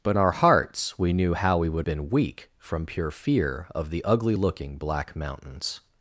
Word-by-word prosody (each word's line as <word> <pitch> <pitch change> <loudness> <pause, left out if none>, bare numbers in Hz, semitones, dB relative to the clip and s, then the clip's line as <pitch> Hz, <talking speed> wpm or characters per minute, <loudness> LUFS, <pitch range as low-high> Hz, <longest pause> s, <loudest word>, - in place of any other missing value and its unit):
But 105 0 +2
our 95 -2 +5
hearts - - +4
we 85 -1 +2
knew 90 -1 +2
how 95 0 +2
we 85 -1 +1
would 80 +1 -3
been 75 -3 -4
weak - - 0
from 80 -1 -6
pure 80 -4 -4
fear 80 - -1
of 80 -1 -5
the 85 0 -4
ugly 115 +1 +3
looking 90 -8 -2
black 75 0 -4
mountains. 70 -3 -6
85 Hz, 190 wpm, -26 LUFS, 75-95 Hz, -, our